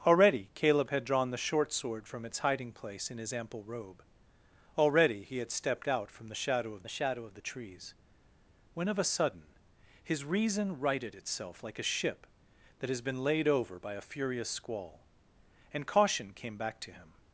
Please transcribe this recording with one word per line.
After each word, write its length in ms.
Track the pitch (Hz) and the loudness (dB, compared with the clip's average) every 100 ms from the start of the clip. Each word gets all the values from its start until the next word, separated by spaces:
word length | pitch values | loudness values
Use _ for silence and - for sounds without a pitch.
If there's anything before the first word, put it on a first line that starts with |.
Already 440 | 165 170 202 131 95 | 8 10 8 6 -6
Caleb 340 | - 156 147 127 | 2 6 6 4
had 160 | 139 | -2
drawn 240 | 123 135 127 | 2 2 2
the 80 | 123 | -2
short 340 | - 156 147 | 0 2 2
sword 360 | - 123 110 - | -2 -4 -6 -8
from 180 | 123 | -10
its 140 | 113 - | -8 -2
hiding 340 | 143 139 123 | 0 0 -4
place 380 | - 110 101 - | -10 -12 -8 -10
in 80 | 120 | -8
his 140 | 110 | -6
ample 300 | 120 113 117 | -6 -6 -10
robe; 380 | 104 120 98 90 - _ - _ _ - - | -10 -10 -10 -16 -20 _ -20 _ _ -20 -8
already 460 | - 151 147 160 101 | 4 6 6 4 2
he 160 | 98 127 | -6 -6
had 140 | 120 | -4
stepped 360 | - 135 123 - | -4 -2 -2 0
out 220 | 127 101 | -2 -2
from 180 | - 113 | -12 -10
the 140 | 107 | -6
shadow 320 | - 127 113 | 0 0 -2
of 120 | 104 | -10
the 140 | 110 | -12
shadow 300 | - 139 123 | -2 -2 -2
of 120 | 113 | -8
the 60 | 101 | -12
trees, 540 | - 127 107 90 - - _ - - _ _ - _ | -10 -10 -12 -12 -16 -18 _ -20 -20 _ _ -20 _
when 160 | - 180 | -2 0
of 100 | 202 | 2
a 60 | |
sudden 480 | 180 - 151 87 76 - - _ - - | 0 2 0 0 -20 -20 -20 _ -20 -20
his 240 | - 156 143 | -4 -4 0
reason 540 | 196 220 202 202 147 | 2 2 0 -2 0
righted 340 | 139 135 117 | 0 0 -4
itself 480 | 95 - - 95 - | -10 -8 -6 -8 -8
like 160 | 110 - | -10 -4
a 160 | 110 | -2
ship 320 | - 156 95 - _ _ - - _ | 0 0 -2 -16 _ _ -20 -20 _
that 100 | 120 | -4
has 100 | 127 | -2
been 240 | 120 127 | -4 -2
laid 240 | 135 156 147 | 0 2 4
over 300 | 139 110 90 | 2 0 -8
by 160 | 104 | -8
a 80 | 101 | -10
furious 480 | - 143 135 123 110 | -10 -6 -4 -4 -4
squall, 560 | - - 107 87 73 - _ _ _ _ _ - | -8 -6 -8 -8 -16 -20 _ _ _ _ _ -10
and 140 | 147 147 | -8 2
caution 480 | 208 208 - 101 | 4 4 2 -6
came 240 | - 120 104 | -10 -12 -6
back 240 | 110 - | -6 -6
to 100 | - | -14
him. 220 | 90 85 - - | -16 -20 -20 -20